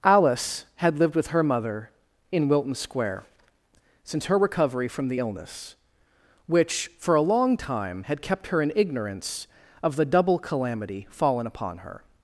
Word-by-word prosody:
Alice 190 - +5
had 165 -3 +2
lived 165 0 +3
with 160 - +2
her 165 +1 +2
mother 110 -6 -2 0.4
in 165 -6 +2
Wilton 145 -1 +2
Square 115 -7 -4 0.8
since 155 - -5
her 195 +3 +4
recovery 150 -11 +1
from 130 +2 -4
the 125 0 -2
illness 110 -6 -7 0.7
which 165 0 +2
for 170 - +2
a 150 - +6
long 240 +9 +4
time 95 - -6
had 145 +4 -4
kept 190 - -4
her 165 -4 +2
in 150 0 +1
ignorance 120 - -2 0.4
of 160 -4 0
the 155 0 +3
double 180 +5 +4
calamity 110 - -5
fallen 130 -6 0
upon - - -8
her. - - -16
145 Hz, 155 wpm, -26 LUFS, 120-170 Hz, 0.8 s, a